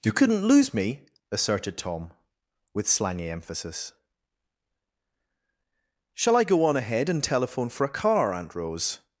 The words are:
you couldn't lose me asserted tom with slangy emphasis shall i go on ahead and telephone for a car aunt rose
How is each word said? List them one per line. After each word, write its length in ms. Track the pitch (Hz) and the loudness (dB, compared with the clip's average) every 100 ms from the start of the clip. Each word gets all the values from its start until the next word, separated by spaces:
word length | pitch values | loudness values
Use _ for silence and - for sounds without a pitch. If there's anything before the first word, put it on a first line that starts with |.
you 80 | 226 | 0
couldn't 360 | - 262 214 208 | 4 4 4 6
lose 260 | 285 269 | 4 4
me 320 | 113 98 139 _ _ _ | 0 -2 -4 _ _ _
asserted 460 | 104 - 101 101 - | -4 0 0 -2 -8
tom 340 | 92 82 85 _ _ _ _ _ _ | -8 -8 -10 _ _ _ _ _ _
with 160 | 101 101 | -6 -2
slangy 400 | - 98 90 82 | 0 -2 -4 -6
emphasis 640 | 82 - 85 85 - - _ _ _ _ _ _ _ _ _ _ _ _ _ _ _ _ _ _ _ _ _ _ | -8 -10 -10 -10 -12 -14 _ _ _ _ _ _ _ _ _ _ _ _ _ _ _ _ _ _ _ _ _ _
shall 200 | - - | -2 2
i 80 | 240 | 2
go 220 | 196 180 | 4 4
on 100 | 160 | 4
ahead 320 | 143 113 117 160 | 2 0 -2 0
and 160 | 165 | -2
telephone 460 | - 131 127 - 120 | 0 0 0 -2 -6
for 160 | - | -2
a 100 | 139 | -4
car 380 | - 214 214 113 | 0 2 2 2
aunt 220 | 90 82 | -2 -6
rose 460 | 87 82 82 - - _ _ | -6 -6 -4 -6 -6 _ _